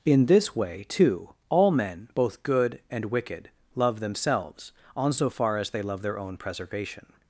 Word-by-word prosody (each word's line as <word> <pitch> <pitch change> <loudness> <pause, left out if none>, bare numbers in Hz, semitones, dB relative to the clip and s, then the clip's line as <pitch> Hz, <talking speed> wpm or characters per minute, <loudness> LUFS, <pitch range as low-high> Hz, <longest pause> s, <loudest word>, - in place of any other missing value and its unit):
In 135 -4 +6
this 200 - +6
way 95 +2 -4
too, - - +2
all 190 +5 +6
men, 105 - -2
both 120 -5 0
good 125 -4 +1
and 115 -3 -5
wicked, 120 +1 -5 0.3
love 125 -3 +1
themselves, 105 -2 -3 0.2
on 140 +2 +1
so 140 -1 +1
far 115 -4 -1
as 100 -2 -3
they 110 - -4
love 100 -1 -6
their 105 -1 -4
own 95 -1 -9
preservation. 95 +2 -8
110 Hz, 175 wpm, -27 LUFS, 100-130 Hz, 0.3 s, In